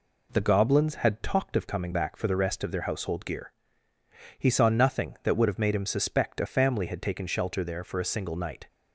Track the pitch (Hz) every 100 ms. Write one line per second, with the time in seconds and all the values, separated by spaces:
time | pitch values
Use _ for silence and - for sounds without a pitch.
0 | _ _ _ 107 101 98 117 139 151 -
1 | 113 104 - 190 - 107 - 95 87 87
2 | 78 - 98 95 95 - 92 90 87 80
3 | - 85 - 78 - _ _ _ _ _
4 | _ - - - 131 - 113 113 135 -
5 | 82 - - 87 113 98 107 101 98 101
6 | - - 113 - - - 135 117 90 90
7 | - 92 90 - 92 - 85 85 90 92
8 | 90 110 92 82 85 65 - _ _